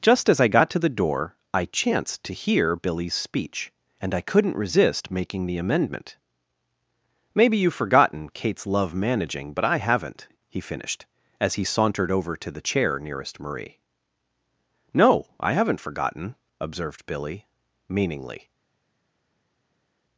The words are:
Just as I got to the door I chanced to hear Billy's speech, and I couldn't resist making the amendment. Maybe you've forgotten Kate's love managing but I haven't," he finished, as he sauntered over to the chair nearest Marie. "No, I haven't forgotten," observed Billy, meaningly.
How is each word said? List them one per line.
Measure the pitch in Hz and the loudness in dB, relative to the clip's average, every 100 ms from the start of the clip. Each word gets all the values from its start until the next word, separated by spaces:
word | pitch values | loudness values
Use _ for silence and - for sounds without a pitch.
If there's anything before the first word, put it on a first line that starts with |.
Just | - 247 - | 6 6 4
as | 151 | 6
I | 120 | 6
got | 117 160 | 6 4
to | 175 | 2
the | 160 | -2
door | 110 85 69 78 _ _ | 0 0 0 -4 _ _
I | 95 | -4
chanced | 90 - 247 175 - - | -2 -2 0 0 -2 -10
to | - | -10
hear | - - 208 82 | -6 0 2 2
Billy's | 85 92 85 87 | 0 -2 -2 -4
speech, | - - - 80 - - _ _ _ | -6 -4 -6 -6 -8 -12 _ _ _
and | 95 | -4
I | 90 | -4
couldn't | - 196 202 | 2 2 2
resist | - 98 135 131 71 - | -2 0 2 2 0 -6
making | 92 90 95 90 | -6 -4 -4 -4
the | 87 | -2
amendment. | 92 156 120 67 - - _ _ _ _ _ _ _ _ _ _ _ | -2 -2 -2 -6 -14 -20 _ _ _ _ _ _ _ _ _ _ _
Maybe | 202 240 214 | 4 4 4
you've | 180 - | 2 0
forgotten | 104 127 - 78 78 | 4 6 6 0 -12
Kate's | - 113 98 101 | -4 -4 -4 0
love | 101 92 | 0 0
managing | 92 104 123 78 73 71 | 0 0 0 -2 -6 -6
but | 76 | -2
I | 110 160 | 0 0
haven't," | 101 120 73 - - _ _ | 2 0 0 -14 -20 _ _
he | - | -10
finished, | - 78 - - - _ _ _ | -6 -10 -8 -10 -12 _ _ _
as | 101 | -2
he | - | 0
sauntered | 95 - 107 101 87 | -2 2 2 2 0
over | 95 85 80 | 0 -2 -8
to | - | -8
the | 76 | -8
chair | - 139 107 71 | -4 0 0 -2
nearest | 76 69 65 - | -6 -8 -10 -12
Marie. | 73 67 50 _ _ _ _ _ _ _ _ _ _ _ _ | -10 -10 -12 _ _ _ _ _ _ _ _ _ _ _ _
"No, | 135 233 107 - _ | 4 6 4 -2 _
I | 90 | -2
haven't | 147 226 113 | 0 0 -2
forgotten," | - 73 67 - 92 - _ _ | -6 -4 -4 -4 -8 -10 _ _
observed | 80 80 80 - | -8 -6 -8 -10
Billy, | - 73 73 95 _ _ _ _ _ | -10 -8 -6 -10 _ _ _ _ _
meaningly. | 95 92 73 64 - _ _ _ _ _ _ _ _ _ _ _ _ _ _ _ _ _ | -2 0 -2 -10 -14 _ _ _ _ _ _ _ _ _ _ _ _ _ _ _ _ _